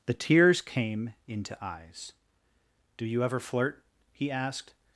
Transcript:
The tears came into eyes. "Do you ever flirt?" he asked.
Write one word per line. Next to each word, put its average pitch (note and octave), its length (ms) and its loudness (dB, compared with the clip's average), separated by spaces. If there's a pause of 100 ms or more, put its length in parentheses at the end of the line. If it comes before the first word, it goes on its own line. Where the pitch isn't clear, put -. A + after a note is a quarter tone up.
The - 80 0
tears E3+ 480 6
came A2 520 -4 (140)
into G#2 340 -8
eyes. E2 520 -12 (840)
"Do A#2 80 -6
you A#2 180 0
ever B2 160 -2
flirt?" B2+ 440 -2 (280)
he C#3+ 200 -4
asked. C3 420 -6 (220)